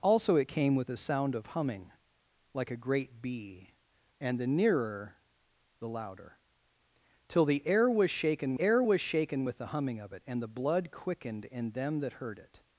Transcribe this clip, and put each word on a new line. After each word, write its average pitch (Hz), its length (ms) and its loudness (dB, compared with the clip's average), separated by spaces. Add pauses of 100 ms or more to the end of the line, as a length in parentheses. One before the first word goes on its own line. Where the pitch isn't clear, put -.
Also 208 340 4
it 139 120 4
came 139 280 4
with 127 140 0
a 123 80 -4
sound 139 380 0
of 110 120 -6
humming, 117 440 -4 (600)
like 131 180 -4
a 117 60 -6
great 123 440 -4
bee, 101 500 -10 (480)
and 127 200 0
the 123 80 -2
nearer 131 720 0 (640)
the 117 100 -8
louder, 101 500 -10 (880)
till 165 180 4
the 143 200 2
air 214 240 4
was 208 220 4
shaken 147 480 0
air 220 240 4
was 214 220 4
shaken 147 440 0
with 123 140 -4
the 117 100 -10
humming 131 320 -2
of 101 120 -12
it, 95 140 -14
and 120 160 -2
the 117 60 -4
blood 143 440 -2
quickened 110 540 -8
in 117 260 -6
them 143 280 -4
that 135 140 -4
heard 110 240 -10
it. - 240 -20 (160)